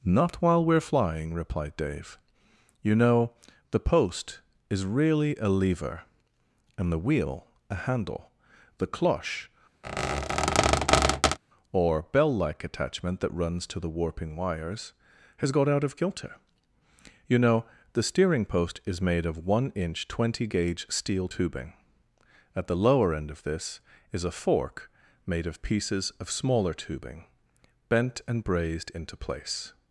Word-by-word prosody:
"Not 105 Hz, -, +3 dB
while 170 Hz, -1 st, +6 dB
we're 165 Hz, -1 st, +4 dB
flying," 80 Hz, -, 0 dB
replied 80 Hz, -2 st, -6 dB
Dave. 75 Hz, -2 st, -7 dB, 0.6 s
"You 105 Hz, 0 st, +3 dB
know, 120 Hz, 0 st, +5 dB, 0.4 s
the -, -, +2 dB
post -, -, +1 dB, 0.3 s
is 100 Hz, +3 st, -1 dB
really 150 Hz, -1 st, +3 dB
a 110 Hz, -, -2 dB
lever 95 Hz, -3 st, 0 dB, 0.7 s
and 85 Hz, -, -1 dB
the 80 Hz, -, 0 dB
wheel -, -, 0 dB, 0.2 s
a 100 Hz, -, -4 dB
handle. 105 Hz, -1 st, -4 dB, 0.5 s
The -, -, -1 dB
cloche, -, -, -1 dB, 2.2 s
or 85 Hz, -4 st, +3 dB
bell 140 Hz, -, +4 dB
like 85 Hz, -8 st, -2 dB
attachment 90 Hz, +1 st, -5 dB
that -, -, -2 dB
runs 85 Hz, +1 st, -3 dB
to -, -, -7 dB
the 85 Hz, -, -5 dB
warping 80 Hz, -1 st, -4 dB
wires, 80 Hz, -2 st, -5 dB, 0.4 s
has 145 Hz, -3 st, 0 dB
got 145 Hz, -1 st, +4 dB
out 145 Hz, 0 st, +3 dB
of 140 Hz, -1 st, -2 dB
kilter. 185 Hz, +3 st, -4 dB, 0.9 s
You 125 Hz, -1 st, +5 dB
know, 115 Hz, -1 st, +5 dB, 0.3 s
the 120 Hz, -, +1 dB
steering 170 Hz, -, +4 dB
post 85 Hz, -3 st, -1 dB
is 95 Hz, -4 st, -4 dB
made 85 Hz, -2 st, +1 dB
of 80 Hz, +1 st, -5 dB
one 115 Hz, +7 st, +2 dB
inch, 85 Hz, -3 st, -4 dB
twenty 115 Hz, +1 st, -1 dB
gauge 85 Hz, -5 st, -1 dB
steel 95 Hz, -2 st, -1 dB
tubing. 85 Hz, -9 st, -5 dB, 0.8 s
At -, -, -4 dB
the 90 Hz, -, 0 dB
lower 115 Hz, -1 st, +5 dB
end 75 Hz, 0 st, -6 dB
of 75 Hz, -, -16 dB
this 75 Hz, +2 st, -5 dB, 0.3 s
is -, -, -4 dB
a -, -, -2 dB
fork -, -, -1 dB, 0.3 s
made 85 Hz, 0 st, -3 dB
of 85 Hz, -, -8 dB
pieces 100 Hz, -3 st, -1 dB
of -, -, -8 dB
smaller 115 Hz, -10 st, +2 dB
tubing, -, -, -11 dB, 0.6 s
bent 120 Hz, +2 st, +2 dB
and 115 Hz, -2 st, -2 dB
brazed 85 Hz, -4 st, -2 dB
into 80 Hz, -2 st, -11 dB
place. -, -, -6 dB
95 Hz, 140 wpm, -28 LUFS, 85-120 Hz, 2.2 s, while